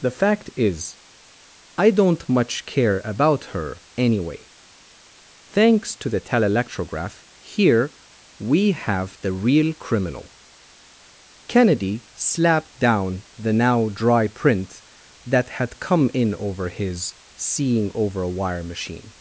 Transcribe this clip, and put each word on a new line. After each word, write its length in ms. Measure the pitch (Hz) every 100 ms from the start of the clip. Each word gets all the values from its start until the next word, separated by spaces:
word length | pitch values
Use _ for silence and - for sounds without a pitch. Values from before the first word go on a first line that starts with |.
The 100 | 127
fact 380 | - 202 208 -
is, 420 | - 110 82 - - - - - - - - - -
I 140 | 208
don't 360 | 208 185 170 -
much 400 | 123 120 -
care 360 | - - 117 98
about 400 | 107 107 151 139 -
her, 300 | 90 76 - - -
anyway. 500 | 123 107 82 71 - - - - - - - - - - -
Thanks 480 | 202 226 220 - -
to 120 | 131
the 120 | 104
telelectrograph 1000 | - 120 104 107 123 - 82 80 92 - - -
here 540 | - - 190 117 139 - - - - -
we 320 | 110 160 208
have 480 | 160 - 95 92 -
the 120 | 98
real 400 | 95 113 147 156
criminal." 580 | 156 - 113 90 67 - - - - - - - - - - - - -
Kennedy 580 | 240 233 123 98 110 -
slapped 680 | - - - 165 160 - -
down 460 | 120 107 95 92 - -
the 140 | 113
now 360 | 110 123 120 110
dry 380 | 95 113 120 107
print 560 | - 147 101 92 - - - - -
that 240 | 123 127 123
had 280 | - 123 -
come 320 | - 175 127
in 220 | 131 113
over 340 | 101 104 92 90
his 460 | - 98 87 - - -
"seeing 560 | - - - 135 117 101
over 260 | - 104 95
a 60 | 90
wire 340 | 90 92 87
machine." 500 | 85 85 - 82 - -